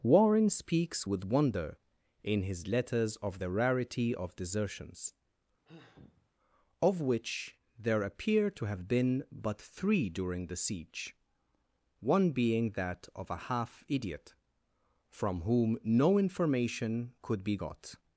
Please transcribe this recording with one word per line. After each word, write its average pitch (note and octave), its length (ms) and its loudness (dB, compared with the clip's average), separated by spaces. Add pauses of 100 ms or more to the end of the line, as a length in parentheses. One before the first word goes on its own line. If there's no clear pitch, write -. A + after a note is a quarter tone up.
Warren G#3+ 460 6
speaks - 580 -2
with G2 200 -2
wonder G2+ 520 0 (460)
in G#2 200 0
his F2+ 260 -6
letters A#2 480 -2
of F#2+ 240 -6
the F#2 120 -4
rarity A#2+ 640 0
of F2+ 220 -8
desertions, F#2 800 -6 (1700)
of F3+ 180 4
which - 560 -2 (220)
there A2 240 2
appear G#3 480 0
to D#3 140 -8
have G2 240 -6
been B2+ 420 2
but G#2 300 -6
three F#3 500 0
during F2+ 380 -4
the F2+ 80 -8
siege, - 600 -8 (840)
one E3+ 320 4
being A#2 400 2
that F2+ 420 -6
of F#2+ 160 -10
a F2 160 -8
half A#2+ 420 -6
idiot, A2+ 460 -4 (760)
from F#2 320 -2
whom A2+ 420 2
no C3+ 340 6
information B2 1040 0
could G2+ 220 -2
be G2+ 120 0
got. F2 420 -10 (200)